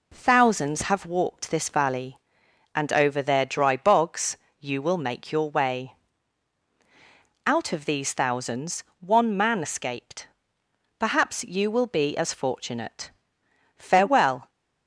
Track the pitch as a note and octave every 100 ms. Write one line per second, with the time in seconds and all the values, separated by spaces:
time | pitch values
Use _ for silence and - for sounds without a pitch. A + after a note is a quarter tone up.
0 | _ - - B3 A#3+ G3+ C#3+ D3+ - G3
1 | E3+ F3+ E3 _ - D#3+ - D3+ C#3 B2+
2 | B2+ - _ _ _ _ _ - D3+ D3+
3 | D3 C#3+ C3+ C#3 C3+ - C#3 C3 G3+ F#3+
4 | E3+ - - - _ _ C#3 C#3 D3 F#3
5 | C3 B2 - D#3 D#3 D3 C3 B2+ C3 _
6 | _ _ _ _ _ _ _ _ _ _
7 | - _ _ _ - E4 - E3 C#3+ D3
8 | C#3 - C3 B2 B2+ A#2+ D#3+ - - _
9 | F3 A3+ A#3 G3 A3 A3 D3 - C3 A#2+
10 | _ - - _ _ _ _ _ _ _
11 | A3 C#4+ - - - F3+ G#3 A3+ A#3+ D#3+
12 | D3 C#3+ E3 - C3 - - A#2 A2 -
13 | - _ _ _ _ _ _ _ - F#3
14 | C4+ C4+ D3 C3 - _ _ _